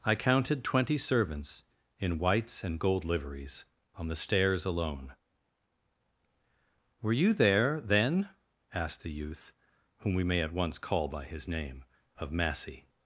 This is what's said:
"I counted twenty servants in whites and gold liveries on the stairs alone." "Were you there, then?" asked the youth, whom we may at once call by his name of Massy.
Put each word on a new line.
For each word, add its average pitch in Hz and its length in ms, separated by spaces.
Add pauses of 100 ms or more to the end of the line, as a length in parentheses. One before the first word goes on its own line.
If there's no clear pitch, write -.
"I 107 120
counted 131 480
twenty 131 340
servants 82 640 (360)
in 87 180
whites 95 460
and 82 160
gold 95 260
liveries 69 600 (300)
on 76 120
the 80 80
stairs 95 500
alone." 78 480 (1900)
"Were 110 120
you 175 200
there, 120 460
then?" 127 500 (440)
asked 82 300
the 82 80
youth, 76 420 (440)
whom 98 180
we 92 80
may 87 180
at 80 120
once 85 260
call 80 280
by 71 180
his 78 220
name 73 380 (320)
of 71 140
Massy. 80 560 (180)